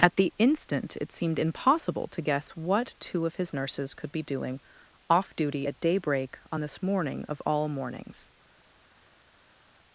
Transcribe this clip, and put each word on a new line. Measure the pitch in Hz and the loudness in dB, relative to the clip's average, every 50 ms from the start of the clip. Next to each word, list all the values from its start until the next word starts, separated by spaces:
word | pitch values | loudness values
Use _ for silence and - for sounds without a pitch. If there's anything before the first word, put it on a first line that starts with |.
At | - 175 - | 6 6 6
the | - 196 - - - | 4 2 2 4 4
instant | 214 262 311 - - - 147 135 - 170 - - | 4 4 4 2 0 -4 -4 -2 -2 -4 -6 -6
it | - - | -6 -6
seemed | - - 175 165 160 | -4 -2 -2 0 2
impossible | 156 160 160 160 - - 254 302 330 - - 147 - - | 2 0 0 0 2 4 4 4 4 2 -4 -4 -4 -6
to | - - - | -4 -6 -4
guess | 151 156 139 143 - - | 0 0 0 0 -2 -6
what | - 165 160 170 190 226 247 - - _ | -12 -6 -2 0 0 0 0 -4 -8 _
two | - - - 170 165 | -10 -4 -2 -2 -2
of | 165 - | -2 -2
his | - 180 - - | -4 -4 -4 -2
nurses | 139 135 139 - - 139 135 - | -4 -4 -4 -4 -4 -6 -6 -6
could | - - 147 - | -10 -10 -6 -6
be | 160 156 | -6 -4
doing | - 143 131 135 127 131 139 _ - - - - - - - _ _ | -2 -4 -4 -2 -4 -6 -8 _ -18 -20 -20 -20 -20 -20 -20 _ _
off | 165 180 196 - - | 4 4 4 0 -2
duty | - 156 143 139 139 135 | 0 0 0 0 0 -2
at | 143 143 - | -2 -4 0
daybreak | - 165 180 196 - 156 143 135 135 131 - - - - | 2 2 2 2 2 0 0 0 0 -4 -8 -18 -10 -6
on | 165 156 | -4 -4
this | 151 147 - - | -4 -6 -6 -4
morning | - 190 202 190 165 139 127 135 - - | -2 0 0 0 0 -2 -4 -6 -6 -8
of | 151 143 - | -8 -4 -2
all | - 151 147 151 151 | 0 0 0 0 -2
mornings. | 147 135 131 123 123 - - - - - - - _ _ _ _ _ _ _ _ _ _ _ _ _ _ _ _ _ _ _ _ _ _ _ _ _ _ _ _ _ _ _ _ | -2 -4 -4 -6 -8 -10 -12 -14 -16 -18 -20 -20 _ _ _ _ _ _ _ _ _ _ _ _ _ _ _ _ _ _ _ _ _ _ _ _ _ _ _ _ _ _ _ _